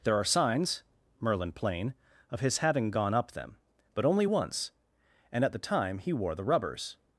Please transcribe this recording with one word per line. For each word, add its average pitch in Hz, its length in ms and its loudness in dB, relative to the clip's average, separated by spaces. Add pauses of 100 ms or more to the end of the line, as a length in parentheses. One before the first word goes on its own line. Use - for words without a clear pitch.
There 107 140 4
are 104 60 2
signs 147 600 2 (360)
merlin 98 320 0
plain 101 420 -2 (380)
of 107 80 -6
his 127 200 0
having 143 300 0
gone 104 240 2
up 120 200 0
them, - 240 -12 (360)
but 113 120 0
only 196 200 4
once, 196 480 -2 (600)
and 123 120 2
at 127 80 2
the - 160 -8
time 98 300 -2
he 170 160 -2
wore 92 200 -2
the 95 100 -6
rubbers. 101 520 -2 (220)